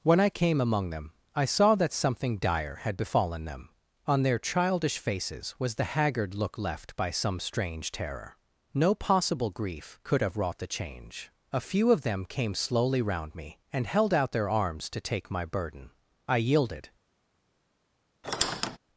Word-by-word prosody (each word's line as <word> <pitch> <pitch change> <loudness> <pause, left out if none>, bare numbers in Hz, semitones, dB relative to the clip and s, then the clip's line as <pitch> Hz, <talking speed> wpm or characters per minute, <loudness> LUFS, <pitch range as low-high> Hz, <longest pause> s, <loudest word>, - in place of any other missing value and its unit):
When 165 +3 +7
I 200 +1 +5
came 170 -5 +2
among 110 -7 +1
them, 80 -1 -9 0.2
I 145 -2 +3
saw 205 - +7
that 175 -7 +1
something 120 -3 0
dire 80 -6 -1
had - - -4
befallen 85 -2 0
them: 70 -5 -11 0.4
on 140 -2 +4
their 130 -4 +3
childish 180 0 +1
faces 95 -2 -4
was 125 -3 -2
the - - -2
haggard 125 -10 +1
look 105 -1 -4
left - - -6
by - - -2
some 90 - 0
strange 85 - -3
terror. - - -7 0.4
No 170 +9 +4
possible 170 - +2
grief 90 -7 -8
could - - +1
have - - -1
wrought - - -2
the - - -7
change. - - -8 0.2
A - - -2
few 215 +6 +4
of 230 - +6
them 100 -7 -2
came 110 0 -3
slowly 125 +2 +2
round 85 -7 -4
me, 75 -3 -13
and 130 -3 -1
held 215 +1 +3
out 140 -7 +3
their 105 -4 0
arms 90 -9 -1
to - - -6
take - - -4
my 90 -1 -3
burden. 80 -6 -7 0.4
I 130 - +3
yielded 120 - +2
115 Hz, 170 wpm, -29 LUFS, -, 0.4 s, When